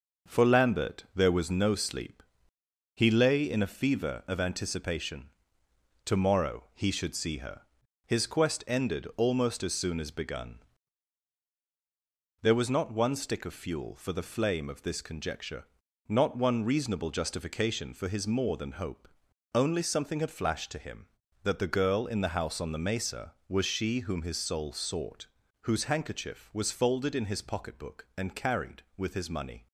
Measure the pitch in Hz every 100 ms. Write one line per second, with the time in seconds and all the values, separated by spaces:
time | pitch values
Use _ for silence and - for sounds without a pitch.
0 | _ _ - - 120 123 127 87 69 -
1 | - 92 92 87 82 92 104 98 - 65
2 | 58 - _ _ _ _ _ _ _ -
3 | 113 113 123 143 147 107 98 - 135 120
4 | 73 62 - 90 90 87 98 90 90 82
5 | - 71 69 _ _ _ _ _ _ _
6 | - 98 95 98 73 58 - - 101 -
7 | 82 - 85 73 62 50 _ _ _ _
8 | _ 117 - - 156 - - 127 123 76
9 | - - 120 123 123 - 92 - 92 82
10 | 76 82 71 67 60 57 _ _ _ _
11 | _ _ _ _ _ _ _ _ _ _
12 | _ _ _ _ 110 117 120 135 151 110
13 | 120 139 - 110 90 - 87 78 58 -
14 | - 90 80 - 107 85 71 69 87 82
15 | - 80 87 - - 65 - _ _ _
16 | - 110 151 123 127 120 110 151 123 87
17 | 80 80 80 87 85 - 110 - 67 -
18 | 92 104 98 120 120 80 69 71 82 -
19 | - _ _ _ _ 117 143 170 165 156
20 | 143 151 156 - 82 80 - - - 55
21 | - _ _ _ 101 90 92 98 95 101
22 | 120 110 92 85 80 - 82 78 85 117
23 | - 58 - _ _ 95 92 - 110 123
24 | 98 90 85 80 - 82 76 - - 87
25 | 60 - - _ _ _ - 113 - 151
26 | 156 - - - - 107 104 - 123 131
27 | 143 143 104 101 - 104 - - 73 -
28 | - - 95 - 131 117 73 - _ -
29 | 92 98 82 78 67 60 _